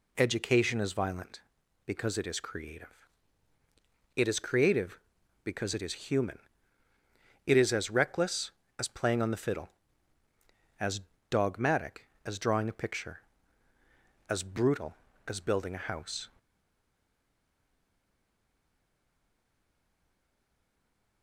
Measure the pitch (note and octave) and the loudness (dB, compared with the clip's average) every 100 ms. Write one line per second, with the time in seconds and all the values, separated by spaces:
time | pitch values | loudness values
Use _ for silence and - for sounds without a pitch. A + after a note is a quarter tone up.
0 | _ - B2 A#2 - B2 A#2 A#2 G2+ G#2 | _ 2 2 2 4 4 4 0 -2 0
1 | F#2+ F#2 - - _ _ _ _ - G2+ | -2 -2 -10 -18 _ _ _ _ -8 -4
2 | A2+ G#2 F2+ D#2+ - E2 D2+ D#2+ - - | -2 -2 -4 -6 -8 -10 -12 -14 -18 -20
3 | _ _ _ _ _ _ _ _ _ _ | _ _ _ _ _ _ _ _ _ _
4 | _ - A#2 G#2+ - B2 D#3+ D#3 F2+ - | _ 0 2 0 0 4 4 4 -2 -10
5 | _ _ _ _ - - G#2 A2 F2+ - | _ _ _ _ -10 -6 -4 -4 -6 -10
6 | - C#3 A2 - _ _ _ _ _ _ | -2 -2 -2 -8 _ _ _ _ _ _
7 | _ _ _ _ - C3 A#2+ A2+ G2 A#2 | _ _ _ _ 4 6 6 2 0 2
8 | D3 - F3+ - - _ _ - - - | 2 0 -2 -2 -6 _ _ -8 -8 0
9 | A#2+ A#2 A2+ A2 - F2 - _ _ _ | 2 2 0 -2 -2 -4 -6 _ _ _
10 | _ _ _ _ _ _ _ _ G2+ G2 | _ _ _ _ _ _ _ _ -4 -4
11 | F#2+ _ _ A2 G2+ F#2+ C3 D#3 D#2 - | -10 _ _ 2 2 2 0 0 -2 -14
12 | _ _ - G2+ A#2 A2 A2 - A#2 - | _ _ -10 -2 2 2 0 -4 -6 -6
13 | F2+ E2 _ _ _ _ _ _ _ _ | -10 -16 _ _ _ _ _ _ _ _
14 | _ _ - G2+ F#2 G2 B2 C#3+ D#2 - | _ _ -4 -4 -2 2 4 4 -4 -10
15 | _ _ - G2+ G#2 G2+ F#2 F#2 - E2 | _ _ -12 -6 0 0 0 -6 -6 -8
16 | D#2+ - - _ _ _ _ _ _ _ | -8 -10 -12 _ _ _ _ _ _ _
17 | _ _ _ _ _ _ _ _ _ _ | _ _ _ _ _ _ _ _ _ _
18 | _ _ _ _ _ _ _ _ _ _ | _ _ _ _ _ _ _ _ _ _
19 | _ _ _ _ _ _ _ _ _ _ | _ _ _ _ _ _ _ _ _ _
20 | _ _ _ _ _ _ _ _ _ _ | _ _ _ _ _ _ _ _ _ _
21 | _ _ | _ _